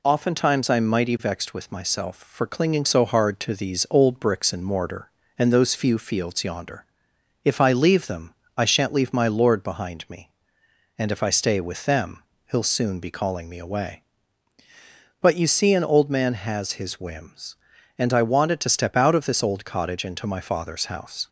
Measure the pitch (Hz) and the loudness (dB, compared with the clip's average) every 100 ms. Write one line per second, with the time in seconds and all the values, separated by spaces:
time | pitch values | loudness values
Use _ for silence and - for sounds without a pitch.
0 | 139 147 185 160 151 139 127 120 110 113 | 2 0 -2 0 2 2 2 2 2 0
1 | 120 120 107 - - 95 - 95 87 - | 0 -2 -2 -4 -6 -8 -10 -8 -6 -4
2 | 92 - - - 117 - 160 151 139 131 | -6 -10 -20 -6 -6 -2 -2 0 2 2
3 | 120 117 104 98 - 104 95 90 - 143 | 4 2 2 -2 -6 -4 -4 -2 2 6
4 | 135 127 110 95 - 90 92 98 87 95 | 4 4 -2 0 -2 -2 -4 -2 -2 -8
5 | - _ _ - 123 123 127 - 135 113 | -14 _ _ 0 4 6 4 2 0 0
6 | - 101 87 - 98 85 82 62 _ _ | -2 -4 -4 -6 -6 -8 -10 -16 _ _
7 | _ _ _ _ 143 - 131 127 160 190 | _ _ _ _ -2 4 4 6 4 4
8 | - 87 85 _ _ - 117 - 139 147 | 0 -10 -10 _ _ -2 0 2 0 0
9 | 127 127 117 107 120 110 95 87 90 82 | 0 0 0 4 2 2 -2 -6 -8 -10
10 | - 90 - _ _ _ _ _ _ - | -16 -18 -20 _ _ _ _ _ _ -6
11 | 107 104 101 - 117 101 85 90 - 139 | -4 -2 0 0 2 0 -2 -6 -2 -2
12 | 90 92 _ _ _ 123 - - 113 92 | -2 -12 _ _ _ 0 2 2 0 -4
13 | 87 - 98 92 85 87 87 104 90 87 | -8 -4 -4 -4 -10 -14 -8 -6 -6 -10
14 | _ _ _ _ _ _ _ - - - | _ _ _ _ _ _ _ -20 -20 -20
15 | _ _ 180 170 165 - 202 190 165 147 | _ _ 2 4 2 4 4 2 4 2
16 | 143 135 127 110 117 107 98 - 92 - | 4 0 0 -2 -4 -4 -6 -8 -8 -8
17 | 90 80 82 - - - _ _ _ - | -10 -10 -16 -16 -18 -18 _ _ _ -4
18 | 123 123 117 131 156 165 - - 110 127 | 2 2 4 2 2 0 0 0 2 4
19 | 139 165 143 123 110 98 - 95 85 90 | 4 2 0 0 0 -4 -6 -4 -4 -4
20 | 98 87 107 92 - 85 82 80 - 85 | -8 -8 -6 -6 -4 -6 -6 -8 -8 -8
21 | - - - | -12 -12 -10